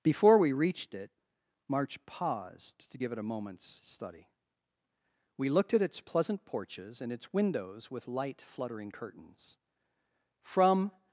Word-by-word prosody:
Before 210 +8 +9
we 155 - +5
reached 155 - -1
it, 100 +1 -12 0.6
March 140 0 -3
paused - - -7
to - - -17
give 130 -3 -5
it 120 - -6
a - - -6
moment's 105 -4 -9
study. - - -14 1.1
We 135 0 0
looked 190 +11 +3
at 230 - +6
its 195 - -2
pleasant 190 +4 -1
porches 105 +7 -9
and 120 -2 -6
its 120 +7 -11
windows 130 - -2
with 125 0 -10
light, 130 +2 -5
fluttering 115 -5 -9
curtains. - - -15 0.9
From 190 +1 +4
135 Hz, 140 wpm, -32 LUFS, 115-185 Hz, 1.1 s, Before